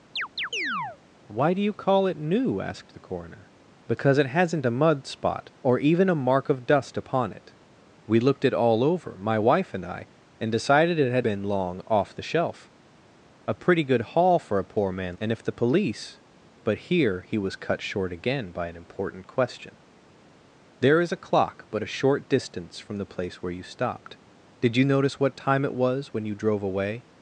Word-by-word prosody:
"Why 140 - +1
do 200 - -2
you 210 0 0
call 195 +1 +3
it 180 -4 -1
new?" 190 +10 0
asked - - -10
the - - -19
Coroner. 85 -3 -13 0.4
"Because 135 +4 +3
it 150 -2 +4
hasn't 170 -3 +1
a - - +4
mud 140 +2 +2
spot - - -4
or 125 0 +4
even 170 +7 +4
a 180 - +4
mark 135 0 +1
of 130 -5 0
dust 140 -3 +2
upon 105 +1 -2
it. - - -20 0.5
We 115 +2 +4
looked 140 +3 +2
it 135 - +4
all 115 +1 +4
over, 155 - -1
my 110 +3 -1
wife 150 - +3
and 95 -2 -6
I, 90 - -10 0.3
and 110 0 -3
decided 150 +8 +4
it 135 -4 +4
had 125 -1 +1
been 100 -4 -2
long 95 -2 -3
off - - 0
the - - -10
shelf. - - -2 0.7
A - - -1
pretty 180 -3 +3
good 130 -4 +2
haul 170 - +4
for 105 -7 -2
a 95 - -1
poor 100 -3 -2
man 90 -1 -7
and 110 +1 -2
if 115 0 -4
the - - -5
police" 120 +1 -1 0.5
But 105 - -2
here 155 - +2
he 110 - -4
was 95 -2 -3
cut - - -4
short 95 -2 -4
again 105 +3 -3
by 85 0 -6
an 85 - -13
important 85 - -9
question: - - -4 1.0
"There 145 +6 +7
is 175 +2 0
a 185 - -10
clock - - +1
but - - -4
a - - -5
short 135 +1 +2
distance 90 -10 -3
from 105 - -10
the 100 - -7
place 90 -1 -8
where 90 -1 -6
you 90 0 -11
stopped. - - -6 0.4
Did 120 -1 +1
you 130 - +6
notice 135 0 +2
what 135 -2 0
time 135 +1 +1
it 140 - -2
was 125 +3 0
when 110 -6 -6
you 105 - -4
drove 105 0 -1
away?" 100 +4 -3
125 Hz, 195 wpm, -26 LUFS, 100-150 Hz, 1.0 s, There